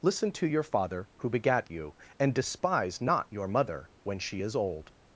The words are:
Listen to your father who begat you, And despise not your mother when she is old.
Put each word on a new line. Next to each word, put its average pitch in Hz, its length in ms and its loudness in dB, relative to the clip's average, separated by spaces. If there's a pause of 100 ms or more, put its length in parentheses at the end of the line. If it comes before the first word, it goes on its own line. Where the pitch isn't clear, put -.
Listen 202 280 2
to 180 160 0
your 156 180 2
father 92 440 -2 (100)
who 123 120 -2
begat 123 400 2
you, 78 240 -8 (240)
And 139 160 4
despise 135 680 0
not 135 280 2
your 101 180 -6
mother 101 420 0 (120)
when 101 160 -4
she 95 240 -6
is 107 140 -4
old. 92 380 -4 (220)